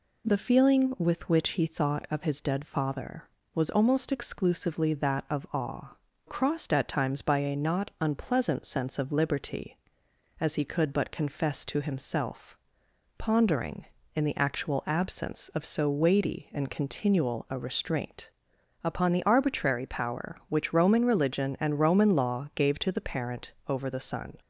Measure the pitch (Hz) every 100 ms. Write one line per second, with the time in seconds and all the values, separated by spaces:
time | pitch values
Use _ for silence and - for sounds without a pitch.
0 | _ _ 220 202 - 247 269 269 262 254
1 | 170 165 - 165 - - 165 - 147 147
2 | - 151 170 139 - 139 143 - 135 135
3 | - 156 - _ _ 165 160 208 226 262
4 | - 269 - - 180 175 180 160 156 147
5 | 143 135 - 143 - 139 120 - 135 -
6 | _ _ _ - 269 330 - 147 - -
7 | 131 143 - 143 143 143 151 180 202 _
8 | 156 139 - 254 - 139 - 139 127 -
9 | 135 151 160 139 - - - - _ _
10 | _ _ _ _ 160 - 147 - 151 139
11 | - - 143 - 156 - - 147 139 139
12 | - 156 123 - - - _ _ _ _
13 | _ _ - 226 220 139 78 - - _
14 | _ - 151 - 143 - - 139 - 156
15 | 185 - - - - 156 - - 147 143
16 | 165 202 196 - - - 139 - 139 -
17 | 202 190 127 117 - 131 131 - - 156
18 | - - - _ _ _ _ _ 170 -
19 | 180 175 190 247 269 - 139 123 131 -
20 | 120 120 - - _ 156 - 165 180 226
21 | 240 208 139 143 135 135 151 147 156 190
22 | 214 165 123 123 147 - 143 147 - -
23 | - 135 120 120 - _ - 135 135 131
24 | - 120 - -